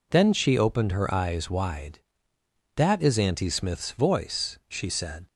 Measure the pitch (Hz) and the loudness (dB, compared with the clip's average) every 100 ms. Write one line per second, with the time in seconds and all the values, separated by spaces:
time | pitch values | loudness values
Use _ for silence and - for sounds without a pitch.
0 | _ 160 208 202 - 127 110 120 107 92 | _ 4 4 4 2 4 2 2 0 0
1 | 98 95 90 85 80 90 95 80 76 76 | 0 0 0 -4 -4 -4 -4 -6 -12 -18
2 | _ _ _ _ _ _ _ - 165 208 | _ _ _ _ _ _ _ 0 2 4
3 | 151 110 98 85 92 - 92 85 - - | 2 4 0 0 -2 -2 -4 -4 -8 0
4 | 151 160 - - - - _ - 92 - | 2 2 -2 -6 -8 -10 _ -8 -6 -6
5 | 82 80 92 | -6 -10 -16